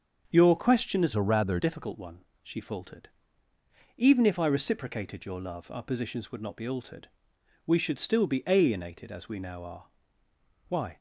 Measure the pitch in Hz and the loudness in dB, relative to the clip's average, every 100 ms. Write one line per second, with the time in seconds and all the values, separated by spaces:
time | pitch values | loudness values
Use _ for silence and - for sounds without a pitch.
0 | _ _ _ 165 175 170 - 247 - 190 | _ _ _ 6 6 6 4 2 2 0
1 | 165 104 101 107 98 90 160 147 110 - | 0 0 2 2 2 0 -2 -4 -10 -10
2 | 87 87 _ _ - - - 98 90 - | -12 -14 _ _ -12 -12 -10 -12 -12 -20
3 | - _ _ _ _ _ _ _ _ - | -20 _ _ _ _ _ _ _ _ 2
4 | 247 247 220 175 160 139 - - 123 117 | 4 6 4 4 2 2 0 -4 -4 -6
5 | 98 95 - 92 92 87 - 123 - 123 | -8 -8 -8 -8 -6 -10 -10 -12 -6 -4
6 | 117 120 104 110 107 - 117 131 - - | -4 -6 -8 -10 -10 -8 -6 -6 -8 -18
7 | - _ _ _ _ _ - 165 - 139 | -18 _ _ _ _ _ 0 0 2 -4
8 | - 226 185 131 - 190 156 98 87 87 | 0 2 2 0 2 4 4 2 -6 -12
9 | - 92 - 104 95 87 87 87 - _ | -14 -14 -10 -8 -8 -10 -12 -14 -18 _
10 | _ _ _ _ _ _ _ 175 98 - | _ _ _ _ _ _ _ -4 -4 -8